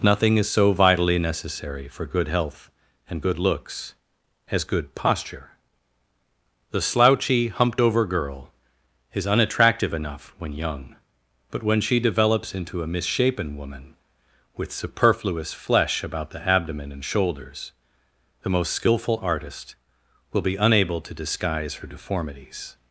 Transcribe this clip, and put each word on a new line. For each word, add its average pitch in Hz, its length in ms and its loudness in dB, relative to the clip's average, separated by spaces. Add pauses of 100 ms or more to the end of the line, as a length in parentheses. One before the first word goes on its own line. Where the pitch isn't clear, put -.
Nothing 110 340 4
is 104 120 2
so 101 240 4
vitally 87 460 4
necessary 73 680 -6
for 78 200 -8
good 87 200 0
health 78 440 -4 (360)
and 82 140 -6
good 90 160 -2
looks - 560 -2 (560)
as 95 140 -2
good 82 320 -4
posture. - 560 -4 (1200)
The 98 100 -2
slouchy, 120 680 4
humped 123 320 0
over 113 260 4
girl 71 440 -4 (600)
is 95 140 -2
unattractive 107 680 4
enough 76 460 -6
when 78 160 -6
young, 73 420 -6 (540)
but 113 140 -6
when 107 180 2
she 123 180 0
develops 110 540 2
into 90 280 -4
a 80 60 -4
misshapen 87 720 -2
woman 69 380 -12 (600)
with - 160 -6
superfluous 95 800 0
flesh - 500 0
about 80 280 -6
the 82 180 -8
abdomen 78 440 0
and 69 120 -10
shoulders 78 680 -4 (720)
the 101 80 -2
most 90 240 2
skillful 117 460 2
artist - 540 -4 (580)
will 101 100 0
be 95 120 0
unable 98 460 4
to 80 160 -10
disguise 78 600 -4
her - 120 -12
deformities. 73 920 -8 (140)